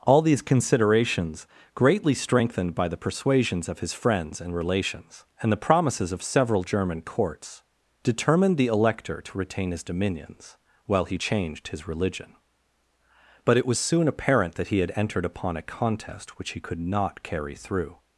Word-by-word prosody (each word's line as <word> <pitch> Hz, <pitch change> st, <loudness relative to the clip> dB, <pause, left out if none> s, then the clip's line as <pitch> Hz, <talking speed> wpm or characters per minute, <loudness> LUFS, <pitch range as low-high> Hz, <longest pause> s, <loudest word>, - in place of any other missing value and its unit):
All 140 Hz, +5 st, +7 dB
these 155 Hz, -4 st, +4 dB
considerations, 110 Hz, -, +3 dB, 0.3 s
greatly 145 Hz, +3 st, +4 dB
strengthened 115 Hz, -9 st, +1 dB
by 90 Hz, +2 st, 0 dB
the 85 Hz, 0 st, -6 dB
persuasions 115 Hz, -5 st, 0 dB
of -, -, -8 dB
his -, -, -3 dB
friends 75 Hz, -2 st, -1 dB
and 85 Hz, +1 st, -7 dB
relations, 90 Hz, +3 st, -3 dB, 0.2 s
and 110 Hz, -, +2 dB
the 105 Hz, -, -2 dB
promises 150 Hz, -, +3 dB
of 90 Hz, -, -6 dB
several 115 Hz, -9 st, +2 dB
German 90 Hz, -3 st, -2 dB
courts, -, -, -5 dB, 0.4 s
determined 165 Hz, -, +3 dB
the 130 Hz, -, +4 dB
elector 110 Hz, -1 st, +1 dB
to -, -, -13 dB
retain 95 Hz, 0 st, -4 dB
his 85 Hz, -2 st, -6 dB
dominions, 90 Hz, -3 st, -6 dB, 0.3 s
while -, -, +2 dB
he -, -, -5 dB
changed 90 Hz, -9 st, -3 dB
his -, -, -11 dB
religion. 85 Hz, +3 st, -4 dB, 1.1 s
But 120 Hz, 0 st, +5 dB
it 125 Hz, -, +2 dB
was 120 Hz, -2 st, +2 dB
soon 165 Hz, +3 st, +3 dB
apparent 125 Hz, -, +2 dB
that -, -, -5 dB
he 105 Hz, -3 st, +2 dB
had 90 Hz, -2 st, 0 dB
entered 105 Hz, -4 st, -1 dB
upon 85 Hz, 0 st, -5 dB
a 80 Hz, -, -8 dB
contest 110 Hz, +1 st, -5 dB
which -, -, -6 dB
he -, -, -9 dB
could -, -, -8 dB
not 95 Hz, +2 st, -3 dB
carry 70 Hz, -2 st, -6 dB
through. -, -, -5 dB
105 Hz, 165 wpm, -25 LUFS, 90-125 Hz, 1.1 s, All